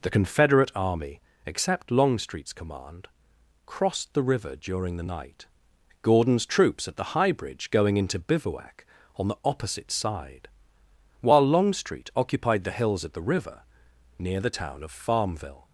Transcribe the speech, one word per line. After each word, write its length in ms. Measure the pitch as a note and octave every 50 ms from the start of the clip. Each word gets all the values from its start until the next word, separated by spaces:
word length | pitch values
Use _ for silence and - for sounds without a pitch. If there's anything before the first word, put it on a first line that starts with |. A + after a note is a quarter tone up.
| -
The 60 |
Confederate 640 | F#2 - G#2 F#2+ - - - D3 C#3 C#3 C3+ - - -
army, 440 | G2+ F#2+ F#2 F2 D#2+ D2+ C#2+ C#2+ - _ _ _ _ _
except 460 | E2+ E2+ - - - F#3 - - -
Longstreet's 640 | B2 B2+ C#3 C#3 A#2+ G#2 - - - D#2+ C#2+ -
command, 560 | - - E2 E2 D2+ C2+ C2 C#2 E2 F2+ - - _ _ _ _ _ _ _ _ _ _ _
crossed 460 | - - - F#3+ F#3+ - - - _
the 100 | _ D3
river 320 | C3 B2+ C3 A#2 - D2 C2
during 420 | C#2+ - F#2 F#2 F#2 F#2 F2+ F2
the 120 | E2+ E2
night, 400 | F2+ F2+ D#2 C2 C2+ _ - - _ _ _ _ _ _ _ _ _ _ _ -
Gordon's 420 | A2 A2+ A2+ A#2+ B2+ B2 A#2 -
troops 420 | - - - F#3 A#2 - - -
at 100 | - -
the 180 | - - - -
High 160 | D3+ F#3 G3+
Bridge 400 | - - - C2+ C2 - - -
going 260 | - G#2+ G#2 G2+ G2+
into 220 | G2+ G2 F#2 - F#2
bivouac 680 | D#2+ - D#3+ E3 - G2 C#2+ B1+ C2 - _ - _ _ - _ _ _ _
on 120 | - G2
the 100 | G2+ - _ -
opposite 480 | C#3 C#3+ - - G2+ - - - -
side, 580 | - - - A2 G#2+ F2 C#2 C2 C2 - - - _ _ _ _ _ _ _ _ _ _ _ _ _ _
while 200 | - B2+ D3 D3
Longstreet 720 | C#3 C3+ D#3 F3 G3 G3+ F#3+ - - - - B1+ - - _
occupied 480 | B2 B2+ - - - - A#2+ A2 G2+ F2+
the 140 | G2 E2+
hills 280 | - A#2+ A2 G2+ F2+ E2
at 100 | D#2 -
the 80 | E2+ E2
river 400 | G#2+ E3+ F3+ - C#2+ C2+ - - _ _ _ _ - _ _ _ - _ -
near 200 | F2+ F2+ F#2 F#2+
the 120 | G2+ B2
town 340 | - - E2+ D2 C2+ D2
of 80 | D2+ -
Farmville. 720 | - - - - A2+ A#2 G#2 F#2+ E2+ D#2 C#2+ C#2 C#2 - _ _